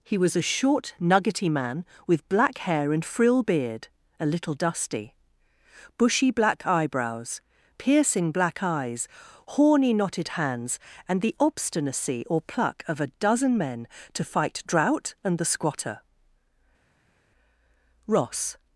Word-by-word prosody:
He 215 Hz, -, -2 dB
was 180 Hz, -3 st, +2 dB
a 175 Hz, -, +3 dB
short, 270 Hz, -, +1 dB
nuggety 190 Hz, +1 st, +3 dB
man 145 Hz, +3 st, -2 dB, 0.2 s
with 165 Hz, -4 st, +1 dB
black 195 Hz, -, +3 dB
hair 150 Hz, -5 st, 0 dB
and 160 Hz, +2 st, 0 dB
frill 245 Hz, +4 st, +3 dB
beard 125 Hz, -, -2 dB, 0.3 s
(a 160 Hz, -, -3 dB
little 160 Hz, 0 st, -2 dB
dusty), 140 Hz, -8 st, -3 dB, 0.8 s
bushy 255 Hz, +2 st, +4 dB
black 215 Hz, -3 st, +1 dB
eyebrows, 130 Hz, -9 st, -1 dB, 0.4 s
piercing 260 Hz, -, +3 dB
black 180 Hz, +2 st, 0 dB
eyes, 130 Hz, -9 st, -3 dB, 0.5 s
horny 290 Hz, -4 st, +6 dB
knotted 190 Hz, -5 st, -1 dB
hands, 125 Hz, -3 st, -2 dB, 0.3 s
and 185 Hz, +1 st, 0 dB
the 225 Hz, -, -1 dB
obstinacy 145 Hz, -, -1 dB
or 165 Hz, -2 st, +1 dB
pluck 230 Hz, +9 st, -3 dB
of 160 Hz, -2 st, -3 dB
a 145 Hz, -, -1 dB
dozen 240 Hz, +4 st, +3 dB
men 120 Hz, -, -4 dB, 0.3 s
to -, -, -2 dB
fight -, -, -2 dB
drought -, -, +1 dB
and 180 Hz, -4 st, 0 dB
the 170 Hz, -, -2 dB
squatter. -, -, -1 dB, 2.1 s
Ross -, -, 0 dB
170 Hz, 130 wpm, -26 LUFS, 145-215 Hz, 2.1 s, horny